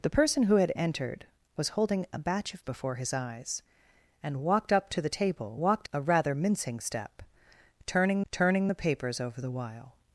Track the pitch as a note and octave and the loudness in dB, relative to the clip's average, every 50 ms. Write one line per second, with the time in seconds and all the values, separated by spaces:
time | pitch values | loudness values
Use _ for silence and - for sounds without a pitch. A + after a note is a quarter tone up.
0 | - D#3+ - C#4 D4+ D4 - C#4 A#3+ G3 G#3+ G3+ F#3 - - - E3 E3 D#3 - | -4 2 4 4 4 4 4 2 4 6 6 6 4 2 0 -2 -2 -2 -2 -4
1 | C3+ A#2+ C3 - - _ _ _ _ _ _ - D3 - - G#3 A3 G#3 G3+ F#3+ | -6 -6 -6 -10 -14 _ _ _ _ _ _ -4 -4 -2 0 0 0 2 0 -2
2 | - _ - D#3 D3 F3 F3+ G#3 G3+ - - F3 _ C3 B2 - - C3 B2+ A#2+ | -2 _ -8 -6 -4 -2 -4 -2 -4 -8 -12 -10 _ -10 -8 -6 -6 -6 -4 -4
3 | B2+ - - C3 B2+ A#2+ A#2 A#2 C3 - - - _ _ _ _ _ _ _ _ | -6 -4 -4 -4 -6 -6 -10 -12 -10 -10 -10 -10 _ _ _ _ _ _ _ _
4 | _ _ _ _ - D3+ C#3+ C3+ C#3 E3+ G3 G#3+ - - G3+ G3 - - - F3+ | _ _ _ _ -8 -6 -6 -4 0 2 2 2 2 2 2 2 2 0 -4 -2
5 | D3+ D3+ - - G3+ G3 E3+ - A2+ G2+ A2 C3+ D#3+ F#3 G#3+ - - - - D3 | -2 -2 -2 0 0 0 0 -2 -8 -8 -4 0 2 2 2 2 -2 -6 -6 -2
6 | C#3 D#3+ F3 E3 D3+ C#3+ C#3 C#3+ E3+ G3+ G#3 - - - A#2 A2+ - - - A#2 | 2 4 4 4 4 2 0 2 2 2 2 2 0 -6 -6 -6 -6 -6 -6 -6
7 | G#2 - _ - - - _ _ _ - - - - _ _ _ - - - F#3 | -8 -8 _ -18 -20 -20 _ _ _ -20 -20 -20 -20 _ _ _ -14 0 2 4
8 | F#3 F#3+ G3 G3 G3 - - - F#3 F3+ F#3 F#3+ F#3+ G3 F#3+ - - E3+ C#3 - | 4 4 4 0 0 -4 0 2 4 4 6 4 2 2 0 0 0 0 0 0
9 | - B2 A#2+ - B2+ B2 A#2 B2+ B2+ B2+ B2 B2+ B2 A2+ A2 A#2 B2+ B2+ _ _ | -2 -6 -4 -4 -6 -6 -6 -6 -6 -6 -4 -6 -6 -6 -10 -14 -18 -20 _ _
10 | _ _ | _ _